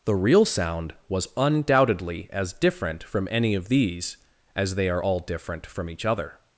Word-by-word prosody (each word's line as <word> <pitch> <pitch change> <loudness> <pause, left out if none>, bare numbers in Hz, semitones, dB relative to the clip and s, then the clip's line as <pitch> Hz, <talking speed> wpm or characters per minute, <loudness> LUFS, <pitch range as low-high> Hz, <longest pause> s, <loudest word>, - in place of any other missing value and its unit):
The 110 - +2
real 125 - +7
sound 85 - -2
was 95 -1 -2
undoubtedly 130 - +3
as 95 -2 -4
different 135 - 0
from 95 -3 -3
any 115 -1 +2
of 95 -2 -4
these 90 -10 +1 0.4
as 95 -1 -1
they 95 -1 +1
are 90 0 -1
all 95 0 0
different 85 -1 -8
from 90 -4 -8
each 80 0 -9
other. - - -2
95 Hz, 175 wpm, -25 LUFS, 85-115 Hz, 0.4 s, real